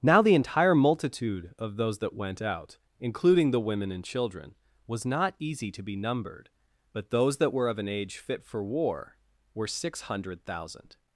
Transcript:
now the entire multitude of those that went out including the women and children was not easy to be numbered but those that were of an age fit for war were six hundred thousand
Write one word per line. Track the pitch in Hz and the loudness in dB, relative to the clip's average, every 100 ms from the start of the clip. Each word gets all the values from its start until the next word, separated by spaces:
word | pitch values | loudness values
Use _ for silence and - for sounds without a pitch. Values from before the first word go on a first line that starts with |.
now | 131 185 | 8 6
the | 220 | 8
entire | 175 127 156 180 | 6 4 2 6
multitude | 160 143 160 139 - 117 95 87 - | 6 6 4 -2 -4 -4 -4 -8 -10
of | 110 101 | -8 -2
those | 113 104 | -2 -2
that | 107 | -6
went | - 98 95 | -4 -6 -4
out | 110 85 78 - _ _ | -4 -4 -8 -20 _ _
including | 123 110 170 180 147 | -8 2 4 6 4
the | 123 | 2
women | 110 104 98 | 0 -2 -2
and | 92 | -6
children | - 127 120 90 73 - _ _ - | -6 -4 -4 -6 -16 -20 _ _ -8
was | 113 | -6
not | 123 139 185 - | -2 -2 -2 -4
easy | 156 151 107 | -8 -6 -8
to | 92 | -8
be | 95 | -8
numbered | 98 110 123 87 - - _ _ _ _ | -4 -4 -4 -6 -12 -20 _ _ _ _
but | 110 - | -10 -2
those | 120 131 139 | 2 2 2
that | 147 | 0
were | 135 120 | 2 0
of | 107 | 0
an | 101 | -4
age | 101 98 - | -4 -6 -10
fit | - 131 | -8 -8
for | - 110 | -6 -6
war | 101 143 147 76 - _ _ _ _ | -4 -2 -2 -2 -10 _ _ _ _
were | 110 110 | -8 -6
six | - - - | -4 -6 -8
hundred | - 101 92 87 | -6 -6 -6 -10
thousand | - 85 82 - - - _ | -8 -8 -8 -14 -20 -20 _